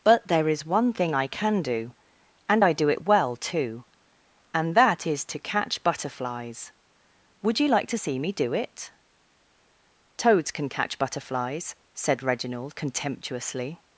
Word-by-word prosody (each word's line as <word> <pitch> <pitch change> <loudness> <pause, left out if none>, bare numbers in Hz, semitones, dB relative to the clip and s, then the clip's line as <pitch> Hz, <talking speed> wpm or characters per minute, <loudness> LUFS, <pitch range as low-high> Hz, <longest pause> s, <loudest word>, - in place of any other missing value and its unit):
But 225 +2 +6
there 160 -2 +3
is 155 0 -1
one 215 +8 +3
thing 180 -6 0
I 135 0 +1
can 210 +7 0
do, 120 -4 -4 0.5
and 210 0 +6
I 175 -5 +7
do 150 -1 +2
it - - -2
well, 195 -12 +5
too, 120 -4 -4 0.7
and 165 +1 0
that 205 -9 +6
is 150 -3 -1
to 150 - -6
catch 210 +7 -2
butterflies. 125 -7 -4 0.7
Would 220 +2 +2
you 295 0 +4
like 220 -5 +3
to 230 - -1
see 145 - -3
me 160 +9 -2
do - - -1
it?" - - -4 1.3
"Toads 210 -10 +4
can 145 -3 -4
catch - - -3
butterflies," 135 +2 -4 0.2
said 135 -4 0
Reginald, 125 +2 -3
contemptuously. 135 0 -5
150 Hz, 150 wpm, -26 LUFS, 130-195 Hz, 1.3 s, I